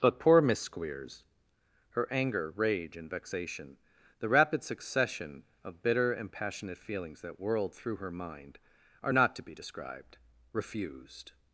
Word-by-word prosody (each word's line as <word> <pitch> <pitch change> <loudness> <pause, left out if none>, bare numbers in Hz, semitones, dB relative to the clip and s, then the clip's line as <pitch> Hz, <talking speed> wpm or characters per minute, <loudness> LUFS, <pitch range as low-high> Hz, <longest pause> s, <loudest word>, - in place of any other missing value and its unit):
But 125 - +5
poor 165 +1 +10
Miss 120 -8 +3
Squeers! - - -8 0.6
Her 120 - -1
anger, 130 -11 0
rage, 105 -8 0
and 80 -1 -12
vexation; 70 -5 -7 0.4
the 110 - -3
rapid 150 +1 +6
succession 70 -2 -2 0.2
of 85 -2 -14
bitter 120 +1 +4
and 105 -4 -8
passionate 100 -3 -6
feelings 90 -8 -8
that - - -11
whirled 100 -1 -1
through 115 -4 -6
her 95 -2 -7
mind; 80 -6 -11 0.4
are - - 0
not - - +5
to - - -10
be - - -15
described. - - -12 0.3
Refused! 65 +1 -7
100 Hz, 145 wpm, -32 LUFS, 85-120 Hz, 0.6 s, poor